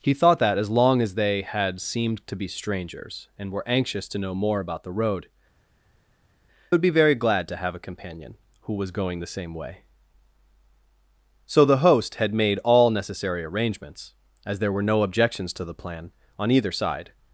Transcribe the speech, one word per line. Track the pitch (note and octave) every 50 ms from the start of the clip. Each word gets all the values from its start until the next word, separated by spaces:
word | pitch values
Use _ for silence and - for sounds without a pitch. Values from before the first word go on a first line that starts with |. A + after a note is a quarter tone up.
He | - D3 C3+
thought | - E3+ E3+ E3+ -
that | A#2 G#2 G2+
as | G2 G#2+ G2+
long | A2 A#2+ B2 C3 C3 B2
as | A#2 G#2 F#2
they | A2 G#2 G2+ G2+ G2 F#2+
had | - - G#2 G2 F#2+ F#2 F#2
seemed | - - - A#2 A#2 A2+ A2+ A2 _
to | - G#2+
be | F#2 G2
strangers | F2+ - - - G#2+ G2+ F#2 F2 E2+ - - - - - - - _ _
and | - G2+ G2
were | F#2 G2+ -
anxious | A#2 B2 C3 B2+ - - G2+ - -
to | -
know | G2+ G2 F#2+ F#2
more | F#2+ G#2 G#2 G#2 G2+
about | F#2 F2 E2 - _
the | F#2
road, | F2+ G#2 A2 A2 G2+ F2+ - _ _ _ _ _ _ _ _ _ _ _ _ _ _ _ _ _ _ _ _ _ _ _ _ _ _ _ _ _
would | F3 E3+
be | E3 F3+
very | D#3 D#3+ D#3 D3+ C#3+
glad | A#2 A#2 A2+ G#2 F#2 F2 -
to | F2+
have | E2 F#2 F2+ E2+
a | F2 - -
companion | F2+ - - F2+ E2 E2 D2+ - A2+ _ _ _ _ _
who | _ -
was | G#2+ G2 G2 F#2
going | F2+ G2+ F#2+ F2+ F2+ F2
the | F2
same | - - G2 F2 E2+ E2
way. | D#2+ D#2 C2 F2+ - _ _ _ _ _ _ _ _ _ _ _ _ _ _ _ _ _ _ _ _ _ _ _ _ _ _ _ _ _ _ _ _ _
So | - - D#3 D3
the | C#3 C#3 C3
host | D3+ F3+ D#3 A#2 G#2+ - -
had | - A2+ G#2+
made | G#2+ A2 G#2+ G#2 G2+ G2 -
all | A#2 A#2+ B2 A#2+ A#2+
necessary | A2 G2+ F#2+ - G2 - - F#2+ F2 F2 E2
arrangements, | D#2 E2+ G#2+ A#2 A2+ G2+ - - D2 - - - - _ _ _ _ _ _ _
as | - G2+ F#2+
there | G#2+ G2+
were | F#2+ G2+
no | G#2 G#2 A2 G#2+
objections | G#2 F#2+ F#2 A2+ A2+ A#2+ - - F#2+ F2 -
to | - F2+
the | E2 D#2+
plan | - - F2+ E2+ E2 E2+ F2 _ _ _ _ _ -
on | G#2 A2+
either | B2+ C3 G#2 F#2+
side. | - - G#2+ E2+ D2 C#2+ - - _ _ _ _